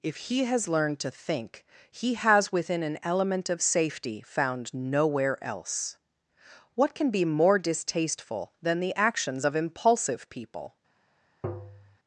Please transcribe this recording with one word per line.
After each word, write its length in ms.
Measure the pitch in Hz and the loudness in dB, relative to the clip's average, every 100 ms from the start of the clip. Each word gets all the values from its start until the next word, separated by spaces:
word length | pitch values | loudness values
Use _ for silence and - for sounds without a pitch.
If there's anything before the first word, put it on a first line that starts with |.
If 120 | 156 | -6
he 300 | - - 254 | -8 -4 -2
has 220 | 247 247 170 | 0 0 0
learned 320 | 160 151 147 | 2 2 -2
to 100 | 135 | -6
think, 520 | - - 147 113 - _ - _ | -8 -4 -4 -6 -16 _ -20 _
he 260 | - 240 | -6 -4
has 360 | 226 226 208 202 | 0 6 6 6
within 300 | 180 165 170 | -2 0 -2
an 160 | 156 156 | -2 -4
element 460 | 170 185 190 185 180 | -2 0 0 0 -2
of 120 | 170 | -2
safety 600 | - 170 160 - 127 107 | 2 2 2 -2 -8 -8
found 540 | - - 135 127 117 | -4 0 0 0 -6
nowhere 680 | 131 131 143 156 143 135 131 | -6 0 2 2 2 0 -2
else. 540 | 127 98 - - - - _ _ _ _ - - _ | -6 -8 -8 -8 -8 -12 _ _ _ _ -20 -20 _
What 200 | - 294 | 0 0
can 160 | - 294 | 2 0
be 160 | 202 170 | 2 2
more 320 | 151 175 202 | 6 6 6
distasteful 960 | 165 160 - 170 160 - - 107 85 _ | 2 -4 -2 -2 -2 -4 -8 -8 -8 _
than 180 | 165 170 | -2 0
the 160 | 185 180 | -2 0
actions 500 | 214 - - 131 | 0 0 -6 -2
of 120 | 143 151 | 0 0
impulsive 760 | 165 - 226 233 - 117 - | -4 2 4 4 0 -6 -8
people? 480 | 131 110 85 71 _ _ _ _ _ _ _ - - - - - _ | -14 -12 -12 -14 _ _ _ _ _ _ _ -8 -8 -14 -20 -20 _